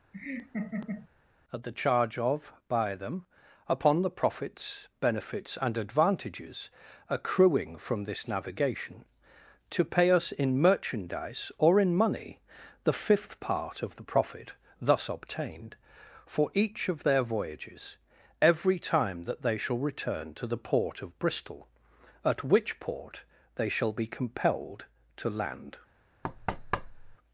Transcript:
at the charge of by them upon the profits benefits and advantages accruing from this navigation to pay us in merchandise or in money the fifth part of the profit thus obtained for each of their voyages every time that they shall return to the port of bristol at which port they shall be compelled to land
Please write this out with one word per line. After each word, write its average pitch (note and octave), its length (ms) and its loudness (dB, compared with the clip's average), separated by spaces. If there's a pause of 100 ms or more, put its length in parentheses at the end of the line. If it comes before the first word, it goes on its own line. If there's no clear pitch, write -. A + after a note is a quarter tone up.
(1500)
at A#2+ 100 -8
the A#2 80 -6
charge A#2+ 480 2
of C3 340 -2 (160)
by A2 260 2
them A2 300 -8 (420)
upon D3+ 340 4
the F#3+ 100 0
profits - 760 -4 (140)
benefits - 600 -2
and A#2 160 0
advantages A2+ 920 0 (400)
accruing B2 680 4
from G#2 280 -4
this G2+ 220 -6
navigation G2+ 800 -2 (640)
to - 160 2
pay F3+ 260 4
us F3 200 4
in C3+ 280 2
merchandise G2 1000 0
or F3 220 6
in F#3 160 4
money F#3 460 0 (440)
the D3+ 80 4
fifth - 460 2
part D#2+ 440 -2
of G#2 140 -8
the A2+ 60 -14
profit - 500 0 (280)
thus B2 280 2
obtained F#2+ 680 -8 (500)
for - 280 0
each G#3 360 0
of D#3+ 140 -4
their C#3 200 4
voyages G2+ 720 -6 (440)
every F3 380 4
time G2 440 0
that A2+ 180 -6
they A2+ 160 2
shall A#2+ 220 -2
return G2+ 560 -4
to A#2+ 120 -8
the A2+ 100 -2
port G#2 440 0
of F2+ 180 -12
bristol - 480 -4 (580)
at - 180 0
which E3+ 360 2
port - 440 -8 (320)
they A2+ 140 -2
shall A2 240 0
be A2+ 140 -2
compelled G#2+ 800 -4 (280)
to - 140 -4
land C#2+ 480 -6 (1600)